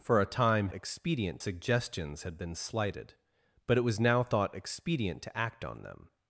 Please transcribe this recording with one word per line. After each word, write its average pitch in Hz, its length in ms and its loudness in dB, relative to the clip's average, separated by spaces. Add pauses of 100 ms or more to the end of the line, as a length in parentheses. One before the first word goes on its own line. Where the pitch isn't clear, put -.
For 117 180 6
a 98 60 6
time 110 460 2
expedient 107 680 -4
suggestions 90 840 -2
had 85 140 -8
been 85 200 -8
slighted; 104 580 -4 (520)
but 123 100 4
it 123 80 4
was 110 160 2
now 120 240 6
thought 101 280 2
expedient 101 720 -4
to - 140 -10
act 113 260 -6
on 57 200 -10
them. 50 280 -16 (200)